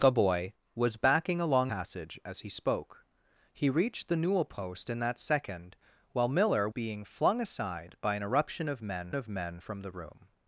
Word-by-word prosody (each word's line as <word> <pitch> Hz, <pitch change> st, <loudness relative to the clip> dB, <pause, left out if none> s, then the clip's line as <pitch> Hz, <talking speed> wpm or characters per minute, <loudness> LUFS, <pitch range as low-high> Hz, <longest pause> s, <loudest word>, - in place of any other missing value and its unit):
The 135 Hz, -, +10 dB
boy 95 Hz, -6 st, +2 dB, 0.2 s
was 120 Hz, -1 st, +1 dB
backing 165 Hz, +8 st, +4 dB
along 130 Hz, -6 st, +4 dB
passage 95 Hz, -6 st, -6 dB
as -, -, -6 dB
he -, -, -9 dB
spoke. -, -, -2 dB, 0.5 s
He 140 Hz, -, +1 dB
reached 180 Hz, -, +1 dB
the 170 Hz, -, +2 dB
newel 175 Hz, +1 st, +2 dB
post 90 Hz, +2 st, -6 dB
in 120 Hz, 0 st, -2 dB
that 120 Hz, +1 st, -1 dB
second 100 Hz, -, 0 dB, 0.4 s
while 120 Hz, 0 st, +3 dB
Miller 145 Hz, -, +4 dB
being 110 Hz, -2 st, -5 dB
flung 225 Hz, -, +2 dB
aside 90 Hz, -, -2 dB
by 105 Hz, -1 st, +1 dB
an 105 Hz, -, -5 dB
eruption 145 Hz, -, +1 dB
of 140 Hz, -6 st, -4 dB
men 90 Hz, -4 st, -5 dB
of 135 Hz, -5 st, -3 dB
men 85 Hz, -4 st, -5 dB
from 100 Hz, +2 st, -8 dB
the 100 Hz, -1 st, -8 dB
room. 85 Hz, -4 st, -13 dB
115 Hz, 185 wpm, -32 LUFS, 95-145 Hz, 0.5 s, The